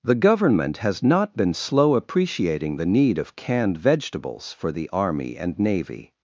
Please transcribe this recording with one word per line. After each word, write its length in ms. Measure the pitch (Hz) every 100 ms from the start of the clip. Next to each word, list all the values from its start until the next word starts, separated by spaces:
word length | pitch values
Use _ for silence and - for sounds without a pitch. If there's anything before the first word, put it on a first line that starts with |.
The 120 | -
Government 600 | 123 190 220 185 95 71 76
has 260 | 110 92
not 340 | 123 175 208 -
been 160 | 90
slow 400 | 82 - 139 147
appreciating 840 | 127 - 185 180 - 90 76 78 73
the 80 | 82
need 320 | 110 139 80
of 180 | 71 -
canned 420 | - 123 107 80
vegetables 760 | 107 156 - - 64 55 -
for 180 | - 82
the 160 | 80 78
Army 420 | 92 98 73 64 60
and 240 | 87 82
Navy. 540 | 104 95 69 57 57 _